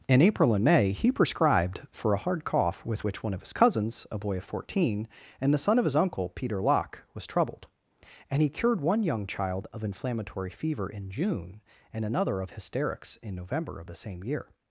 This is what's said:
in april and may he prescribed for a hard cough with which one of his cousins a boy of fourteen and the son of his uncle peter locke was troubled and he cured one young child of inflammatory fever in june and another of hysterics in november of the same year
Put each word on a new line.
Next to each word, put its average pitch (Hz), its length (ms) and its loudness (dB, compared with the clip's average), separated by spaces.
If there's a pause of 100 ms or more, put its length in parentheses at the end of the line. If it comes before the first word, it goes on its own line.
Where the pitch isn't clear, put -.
in 127 140 8
april 165 320 6
and 101 100 2
may 123 280 4
he 220 200 2
prescribed 98 800 2
for - 220 0
a 98 60 2
hard 180 240 -2
cough 104 420 0
with 113 200 -4
which 104 200 -2
one 104 100 -2
of 92 80 -4
his - 120 -12
cousins 113 580 2
a 104 80 -4
boy 101 180 -2
of 90 80 -6
fourteen 107 640 -2 (320)
and 139 120 4
the 147 60 4
son 220 180 4
of 233 80 2
his 131 120 2
uncle 151 320 0
peter 107 320 -4
locke 117 420 0 (120)
was - 120 -10
troubled - 400 -2 (640)
and 139 100 0
he 151 80 4
cured 233 320 0
one 196 220 2
young 113 240 0
child 95 460 -2
of 107 100 -6
inflammatory 104 680 -4
fever 127 380 -4
in 95 220 -8
june 104 500 -4 (320)
and 113 120 -2
another 117 360 0
of 92 100 -6
hysterics - 680 -4
in 98 180 -10
november 90 440 -6
of 85 100 -12
the 85 80 -12
same 92 280 -8
year 127 240 -6 (240)